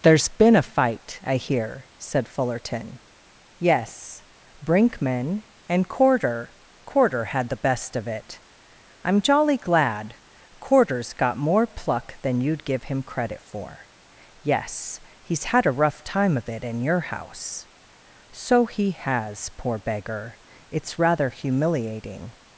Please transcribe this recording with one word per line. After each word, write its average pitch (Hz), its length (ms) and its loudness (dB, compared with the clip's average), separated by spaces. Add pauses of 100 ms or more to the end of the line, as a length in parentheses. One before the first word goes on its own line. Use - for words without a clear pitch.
"There's 160 260 8
been 226 260 6
a 160 80 6
fight, - 600 -2
I 135 120 0
hear?" 127 500 -4 (140)
said 127 280 -2
Fullerton. 123 720 -6 (600)
"Yes. - 640 -2 (400)
Brinkman 160 800 0 (260)
and 180 180 0
Corder. 147 680 0 (300)
Corder 127 400 2
had 127 260 -2
the - 140 -4
best 131 340 -2
of 110 100 -4
it." - 320 -10 (640)
"I'm 196 180 2
jolly 294 360 4
glad. 120 580 0 (460)
Corder's 143 520 2
got 123 240 0
more 175 300 2
pluck - 560 -4
than 127 180 0
you'd 147 220 -2
give 131 220 -4
him 135 180 -4
credit 113 400 -6
for." - 460 -14 (520)
"Yes; - 600 -4 (200)
he's - 300 -6
had 240 160 4
a 135 140 0
rough 151 240 0
time 196 320 0
of 117 120 -6
it 113 140 -8
in 117 180 -6
your 165 200 0
house." - 680 -12 (640)
"So 240 360 2
he 202 260 -2
has, 113 560 -6
poor 113 320 -4
beggar. 107 580 -6 (320)
It's - 300 -6
rather 165 300 2
humiliating 117 1040 -4 (240)